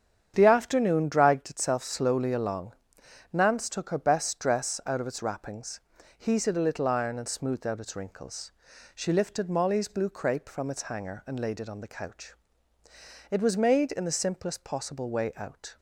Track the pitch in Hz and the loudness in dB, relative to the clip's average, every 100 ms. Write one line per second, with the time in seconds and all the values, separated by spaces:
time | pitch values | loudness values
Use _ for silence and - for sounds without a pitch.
0 | _ _ _ - 208 240 - 262 220 160 | _ _ _ 6 8 8 4 2 4 2
1 | 156 151 143 139 - - - 127 - - | 2 6 6 6 -2 -6 -2 -2 -2 -2
2 | 127 127 127 123 107 95 98 - _ _ | 2 2 0 0 -2 -4 -8 -16 _ _
3 | - - - 170 196 233 - - - 160 | -20 -20 -6 2 2 2 -4 -8 -4 0
4 | 143 156 - - 139 123 - - - 131 | 2 2 0 -2 0 0 -2 -8 -4 -4
5 | 123 - 113 104 - 107 - - _ - | -4 -4 -6 -6 -10 -12 -12 -16 _ -20
6 | - _ - 226 214 170 160 156 131 123 | -20 _ 0 0 2 2 0 2 0 2
7 | 117 120 117 - 135 127 117 110 110 98 | 0 -4 -8 -4 -4 -2 -4 -6 -8 -10
8 | 95 - 65 - - _ _ - - - | -10 -12 -14 -12 -14 _ _ -20 -20 -6
9 | - 175 202 - 180 175 185 208 202 196 | 0 0 0 -4 -2 0 2 0 -2 -2
10 | 196 - 139 131 - - 139 139 - 110 | -4 -2 -2 -2 -6 -8 -6 -6 -8 -8
11 | 95 104 - 127 117 107 110 104 107 - | -6 -10 -8 -4 -4 -4 -8 -10 -12 -10
12 | 87 - - - _ _ _ _ _ - | -12 -12 -20 -20 _ _ _ _ _ -20
13 | - - - 202 226 190 226 269 294 - | -20 -20 -6 0 0 2 4 4 2 -2
14 | 175 - 185 185 175 - - 135 - 135 | -4 -2 -2 -4 -8 -8 -6 -6 -6 -8
15 | 123 117 113 - 98 - - - | -4 -2 -2 -4 -12 -12 -18 -18